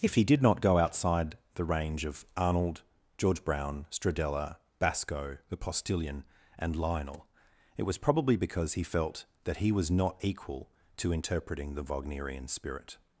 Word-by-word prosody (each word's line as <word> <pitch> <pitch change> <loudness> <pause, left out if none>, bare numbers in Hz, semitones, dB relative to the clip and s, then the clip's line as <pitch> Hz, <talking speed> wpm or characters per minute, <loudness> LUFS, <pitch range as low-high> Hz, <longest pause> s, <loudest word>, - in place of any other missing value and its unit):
If 220 - +3
he 115 - +8
did 145 +4 +7
not 120 -5 +7
go 95 -3 +7
outside 85 -1 +2 0.2
the 90 - -2
range 80 -2 -1
of 75 -2 -7
Arnold, 90 -2 +2 0.4
George 95 -3 +2
Brown, 70 -2 -2
Stradella, 75 -3 -1 0.2
Basco, 70 -1 0
the - - -5
Postilion, 75 -7 -2 0.3
and 80 -1 -2
Lionel, 80 -4 -3 0.5
it - - -1
was - - -1
probably 145 -4 +5
because 85 -7 -1
he 90 - -2
felt 80 -1 -2 0.2
that - - -3
he 105 +5 +3
was 95 -5 +1
not 95 0 +3
equal 95 -9 -5 0.3
to 85 - 0
interpreting 70 -2 -3
the 75 - -5
Wagnerian 70 -1 -6
spirit. - - -6
80 Hz, 155 wpm, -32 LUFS, 75-90 Hz, 0.5 s, he